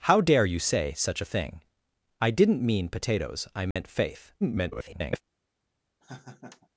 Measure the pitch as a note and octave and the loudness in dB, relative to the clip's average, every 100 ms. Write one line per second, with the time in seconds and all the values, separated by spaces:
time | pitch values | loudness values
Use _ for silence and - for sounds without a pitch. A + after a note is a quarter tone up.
0 | - G3 E3 C#3 G2 F2 - A2 D2 C#2 | 4 4 6 6 6 2 0 0 -2 -2
1 | - E2+ - G#2 D2+ D#2+ _ _ _ _ | -4 -4 -4 -4 -4 -10 _ _ _ _
2 | _ _ A#2 A2+ G#3 E3+ A#2+ G#2 F2 - | _ _ -2 4 4 4 2 0 -2 -4
3 | - G#2 C2+ - - G2+ F#2 F#2+ - - | -2 -2 -2 -8 -8 -4 -4 -4 -6 -2
4 | E2 - - _ F#3 G2+ F2 - - - | -2 -4 -20 _ -2 -2 -4 -6 -12 -8
5 | D2+ - _ _ _ _ _ _ _ _ | -6 -6 _ _ _ _ _ _ _ _
6 | _ B2+ B2+ B2+ C3 - _ | _ -16 -16 -20 -20 -20 _